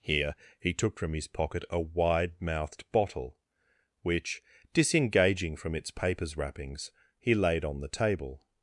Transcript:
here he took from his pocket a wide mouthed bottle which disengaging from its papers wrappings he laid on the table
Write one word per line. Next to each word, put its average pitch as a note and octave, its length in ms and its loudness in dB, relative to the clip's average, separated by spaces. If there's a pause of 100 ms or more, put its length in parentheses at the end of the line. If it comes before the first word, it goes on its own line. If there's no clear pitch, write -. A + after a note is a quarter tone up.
here D2 340 0 (240)
he F2 140 0
took - 260 -2
from D#2+ 160 -4
his D#2 140 -4
pocket E2+ 420 -4
a F2 120 0
wide E2+ 600 2
mouthed D#2+ 500 -4
bottle F#2 460 0 (640)
which - 400 -2 (320)
disengaging G2 840 4
from D#2+ 180 -4
its D#2 160 -6
papers F2 460 -4
wrappings C#2+ 540 -8 (280)
he A#2 160 2
laid E2 300 2
on C#2+ 160 -4
the C#2 80 -8
table D2+ 540 -2 (200)